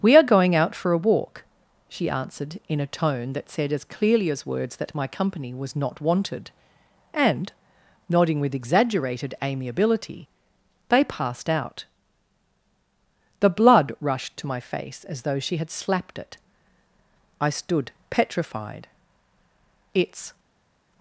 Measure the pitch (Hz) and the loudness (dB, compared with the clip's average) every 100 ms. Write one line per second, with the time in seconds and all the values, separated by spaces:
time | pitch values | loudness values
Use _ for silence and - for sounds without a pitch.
0 | 214 294 277 196 180 165 175 - 180 170 | 10 8 8 6 6 4 2 0 0 0
1 | 196 170 - - _ _ _ _ _ - | 2 0 -2 -14 _ _ _ _ _ -6
2 | 170 135 127 - 147 165 - 151 139 - | -4 -4 -6 -10 -10 -10 -6 -4 -4 -2
3 | 160 131 123 135 - - 143 147 - - | -2 -2 -4 -8 -8 -6 -2 -4 -6 0
4 | 214 233 180 139 135 131 127 - - 151 | 2 4 2 -2 -4 -6 -6 -8 -8 -6
5 | 135 - 190 175 123 127 135 147 139 - | -6 -2 -4 -4 -10 -8 -6 -4 -4 -2
6 | 151 180 190 170 - _ _ _ _ _ | 0 0 0 -8 -12 _ _ _ _ _
7 | _ 311 262 135 180 _ _ _ _ _ | _ 0 0 0 -6 _ _ _ _ _
8 | - 175 170 147 143 131 120 175 240 208 | 0 2 2 0 -2 -4 0 2 2 0
9 | 131 123 135 - 139 135 127 123 214 220 | -2 -6 -8 -6 -6 -4 -6 0 0 0
10 | - - - _ _ _ _ _ _ 247 | -4 -16 -18 _ _ _ _ _ _ 2
11 | 285 - 131 127 - 160 - - - _ | 2 -2 -6 -4 -2 -2 -4 -14 -20 _
12 | _ _ _ _ _ _ _ _ _ _ | _ _ _ _ _ _ _ _ _ _
13 | _ _ _ _ 202 180 233 220 139 - | _ _ _ _ 2 6 8 8 4 -4
14 | 147 131 - - 143 127 - 147 - - | -4 -4 -6 -10 -8 -8 -6 -10 -8 -14
15 | - 131 147 139 - 170 160 - - 185 | -12 -6 -4 -4 -4 -6 -6 -8 -4 -4
16 | - - - - _ _ _ _ _ _ | -4 -16 -16 -20 _ _ _ _ _ _
17 | _ _ _ _ 147 - - 165 123 _ | _ _ _ _ -2 -2 -2 -2 -2 _
18 | _ - 226 - 160 110 107 107 - _ | _ -2 0 -2 -6 -8 -10 -14 -18 _
19 | _ _ _ _ _ _ _ _ _ 190 | _ _ _ _ _ _ _ _ _ -2
20 | 180 - - _ _ _ _ _ _ _ | -2 -6 -18 _ _ _ _ _ _ _